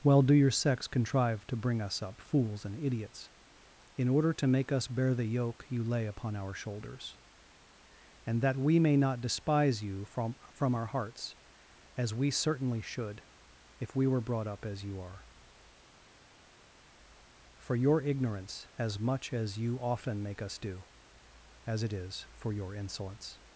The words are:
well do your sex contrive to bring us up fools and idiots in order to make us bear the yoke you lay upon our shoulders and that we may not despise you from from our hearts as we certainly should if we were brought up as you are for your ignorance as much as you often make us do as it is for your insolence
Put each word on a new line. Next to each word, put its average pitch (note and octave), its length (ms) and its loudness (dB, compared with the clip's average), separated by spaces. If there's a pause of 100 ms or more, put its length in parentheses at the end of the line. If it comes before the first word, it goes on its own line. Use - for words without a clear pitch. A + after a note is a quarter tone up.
well C#3 200 10
do C3 100 8
your C#3 160 8
sex - 380 0
contrive A#2 580 2
to - 100 -4
bring A#2 240 0
us G2+ 220 -4
up F#2+ 200 -10
fools A2 440 0
and G2+ 100 -6
idiots B2 540 -4 (680)
in B2+ 120 2
order D#3 240 4
to - 140 0
make C3 240 4
us C3+ 160 0
bear C3 260 2
the A#2+ 140 0
yoke A#2 420 -2
you A#2+ 140 -2
lay A#2 240 0
upon G#2 280 -6
our G2 200 -6
shoulders G#2+ 640 -10 (1080)
and A#2 160 0
that C3 160 0
we D3+ 220 4
may D3+ 180 6
not C3+ 240 2
despise C3+ 600 0
you G2 220 -6
from A#2 320 -4 (140)
from C3 220 0
our A#2 140 0
hearts A2+ 500 -8 (640)
as A2+ 180 -2
we C3+ 160 2
certainly B2+ 500 0
should G#2+ 420 -8 (580)
if - 120 -8
we C3+ 140 2
were C3 140 4
brought A2+ 260 -2
up G2+ 180 -8
as G2+ 200 -6
you G2 160 -6
are F#2 240 -14 (2250)
for - 180 -4
your C3+ 280 4
ignorance B2 640 -4 (100)
as G#2+ 220 -2
much B2+ 340 -2
as A2 240 -4
you A#2 220 -2
often A#2+ 420 -4
make G2+ 220 -8
us - 160 -8
do F#2+ 260 -8 (800)
as A2+ 180 -2
it G#2+ 120 -4
is F#2 360 -8
for - 220 -6
your G2 220 -6
insolence G2+ 640 -10 (180)